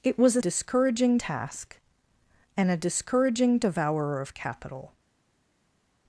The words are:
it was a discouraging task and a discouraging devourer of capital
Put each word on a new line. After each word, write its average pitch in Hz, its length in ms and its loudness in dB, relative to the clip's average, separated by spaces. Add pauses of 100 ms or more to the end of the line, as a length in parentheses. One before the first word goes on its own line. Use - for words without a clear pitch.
it 254 140 0
was 240 180 4
a 247 60 2
discouraging 247 800 0
task - 600 -6 (800)
and 185 120 2
a 175 60 2
discouraging 247 800 2
devourer 151 640 0
of - 140 -10
capital - 600 -12 (1160)